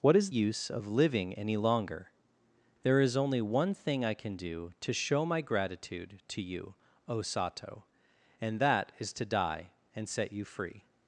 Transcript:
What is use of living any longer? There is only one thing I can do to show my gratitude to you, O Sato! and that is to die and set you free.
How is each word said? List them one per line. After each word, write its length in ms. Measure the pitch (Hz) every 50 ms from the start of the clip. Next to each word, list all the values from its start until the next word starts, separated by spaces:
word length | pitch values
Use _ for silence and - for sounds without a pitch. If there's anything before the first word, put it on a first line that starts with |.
What 140 | - 139 165
is 160 | 202 202 190
use 400 | 135 113 104 107 110 - - -
of 200 | - 117 104 104
living 440 | 104 123 156 160 131 107 90 92 98
any 220 | - 104 107 107
longer? 540 | 104 104 113 117 117 101 80 78 87 92 - _ _ _ _ _ _ _ _ _ _ _ _ _ _
There 180 | _ 127 131 139
is 160 | 139 127 120
only 240 | 135 139 139 135 123
one 320 | 110 104 110 135 165 196
thing 320 | 196 - - 156 143 131 123
I 100 | 110 104
can 200 | - - 110 98
do 380 | 90 92 85 82 85 85 87 90 _
to 120 | - -
show 320 | 117 - - - 143 143 160
my 160 | 170 165 165
gratitude 800 | 147 - 117 101 98 92 90 85 - - 92 87 87 90 101 95 _
to 160 | - - 110
you, 320 | 95 90 90 87 90 98 98 _ _ _ _ _ _
O 160 | - 120 113
Sato! 600 | 101 - - 107 92 87 - - - - 104 110 - _ _ _ _ _ _ _ _ _ _ _
and 200 | 113 110 110 107
that 340 | 131 143 127 101 - - -
is 140 | - 113 - -
to 120 | - 123
die 460 | 101 113 101 92 80 78 80 85 87 _ _ _ _ _
and 140 | - 107
set 240 | - - - 107 -
you 140 | 101 104 101
free. 380 | - - - 98 82 - 104 _ _ _ _ _